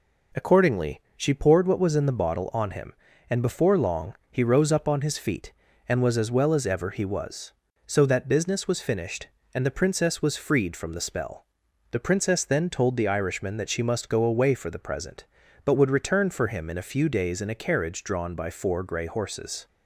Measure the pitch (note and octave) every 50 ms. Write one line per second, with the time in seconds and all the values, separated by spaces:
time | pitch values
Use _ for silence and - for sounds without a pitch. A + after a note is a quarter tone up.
0 | _ _ _ _ _ _ - - - - F3+ F#3+ F#3 D#3 A2+ F2+ D#2 D2 C#2+ -
1 | _ _ _ - - - C#3 - - D3+ D#3 F3 F#3 F#3 F#3 - F#3 E3+ D3 D3+
2 | C#3+ C#3 C3 G#2 F2 D#2+ E2+ F2 F#2+ - - A2+ G#2+ G2 F2 F#2+ - - - _
3 | _ _ _ _ _ _ B2 B2 A#2+ A#2 - - D#3+ F#3 G3+ F3+ A#2+ F2+ E2+ D#2+
4 | E2 F#2+ - _ _ _ - - A#2+ A#2 B2 C#3+ D#3 D3 D#3 D3+ - D3+ D3 C#3+
5 | C3 D3+ - - - A#2 F2+ - - - _ _ _ _ _ _ _ - B2 B2
6 | B2 B2 A#2 A#2+ A2 A2+ A#2+ B2+ C#3 D#3 D#3+ D3 A2+ F#2+ F#2+ F2+ F2 G2 - -
7 | G#2 F#2+ G2+ E2 D#2 - - - - - _ _ _ _ _ _ _ - - D3+
8 | C#3+ C3 C3 B2 - C3 C3+ D3+ E3+ F#3 G3 F#3+ - - F3+ - - - A#2+ F2+
9 | E2+ - - - - - _ _ _ _ _ C3 B2+ C3+ - - F#3 F#3+ F#3 -
10 | E3+ E3+ - - - D3+ - - - - D3+ C3 F#2+ E2+ E2 - - D#2+ E2 E2+
11 | - - - F2 C#2 - - - _ _ _ _ _ _ _ _ _ _ - B2
12 | - - F3+ G3 - - F3+ E3+ - - F#3 - F3 F3+ - - B2 B2+ B2+ A#2+
13 | A2 G2 G2 G#2 G2 F2+ - - - G2 G#2 A2 G2 - - - A#2 A#2 A#2+ A2+
14 | - - - A2+ A2+ A#2 A2+ A#2 B2+ C#3 C3 - - E2+ - - _ - C#2+ C#2+
15 | - - - - - _ _ _ _ _ _ - _ C#3+ C#3 B2+ C#3 C3+ C3+ C3+
16 | - - F#3 G3 G3+ F#3 - - B2 G#2+ A2+ F2 D#2+ D#2+ E2 F2+ - - - C3
17 | D3+ D#3+ B2+ G2+ F2+ F2 F2 F#2 G#2 G#2 A2+ - - - E3+ A#2 E2 D#2+ - -
18 | - - G2 F2 F2 F2 F2 E2+ E2 F2 - - - G2 F2 F2 F#2+ F2 E2+ E2
19 | E2 E2 - A2+ G2+ - - - E2 - - - - _ _ _ _